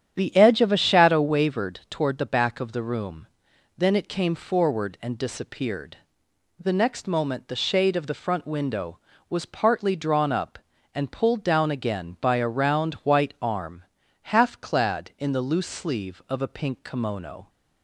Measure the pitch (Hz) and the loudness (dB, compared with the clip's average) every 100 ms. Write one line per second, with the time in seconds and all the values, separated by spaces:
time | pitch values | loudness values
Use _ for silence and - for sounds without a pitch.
0 | _ - 190 185 220 226 220 196 - 180 | _ -4 2 8 8 8 2 2 4 6
1 | 170 160 147 151 151 131 98 90 _ - | 8 6 2 2 0 0 -6 -8 _ -2
2 | 143 135 135 127 120 - 120 120 113 120 | -2 -2 -2 2 0 -2 -6 -6 -4 -4
3 | 101 80 87 _ _ _ _ - 185 202 | -6 -10 -18 _ _ _ _ -2 2 2
4 | - - 175 165 - 180 165 110 101 90 | -2 -2 -2 -2 -2 2 2 0 -4 -6
5 | 117 120 131 - - - 127 92 73 - | -8 -4 -6 -6 -12 -6 -6 -6 -10 -20
6 | _ _ _ _ _ _ 190 185 240 - | _ _ _ _ _ _ -2 0 0 -2
7 | - 165 147 127 - 127 - 185 190 175 | -4 -2 -2 -6 -8 -6 -2 2 2 0
8 | 147 143 - 175 156 151 143 110 85 87 | -6 -8 -4 -4 -4 -4 -2 -4 -6 -12
9 | _ _ _ 170 - - 220 233 202 180 | _ _ _ -6 -6 0 0 2 -2 -2
10 | 156 151 147 117 82 - _ _ _ 139 | 0 0 2 0 -4 -12 _ _ _ -6
11 | 143 - 226 233 185 160 156 143 117 101 | -6 0 0 0 0 2 0 -2 -2 -4
12 | 87 90 131 123 120 117 139 151 160 147 | -8 -2 0 2 0 0 0 0 -2 -4
13 | 143 143 147 - 120 101 82 87 _ _ | 2 2 2 -4 -4 -4 -8 -14 _ _
14 | _ _ - 214 247 - - 143 110 87 | _ _ 0 2 2 -2 -4 0 0 -2
15 | 92 _ 143 131 127 170 - - 175 120 | -10 _ -2 -2 0 -2 -2 -8 -4 -4
16 | 95 90 - 131 135 - 143 127 - 127 | -6 -12 -8 -6 -6 -4 -6 -6 -8 -4
17 | 110 101 82 - - _ _ _ | -4 -4 -10 -14 -18 _ _ _